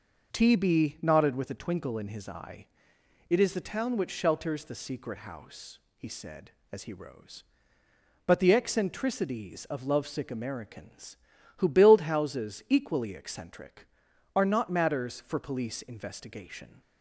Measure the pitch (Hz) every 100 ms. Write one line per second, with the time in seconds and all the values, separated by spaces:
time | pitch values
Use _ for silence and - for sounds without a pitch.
0 | _ _ _ - 233 226 185 165 151 -
1 | 160 156 147 123 131 123 - 175 143 110
2 | 104 107 98 85 - 98 - _ _ _
3 | _ _ _ 175 190 180 - 208 240 233
4 | 185 - 170 156 165 151 - 120 - 127
5 | - 92 98 80 64 - - - _ _
6 | 110 - 80 73 - _ _ 101 - 92
7 | 82 - - - _ _ _ _ _ _
8 | _ _ - 180 185 226 240 - 190 -
9 | 262 - 156 117 95 - - 139 131 147
10 | 139 - 135 117 123 131 104 - - -
11 | - - _ _ - - 180 139 208 220
12 | 160 156 151 127 107 98 _ 277 - 143
13 | 110 82 - - 87 - 69 - - _
14 | _ _ _ 196 196 214 226 175 165 143
15 | 123 - - 156 - 131 117 - - 113
16 | 98 - - 107 87 - - - _ _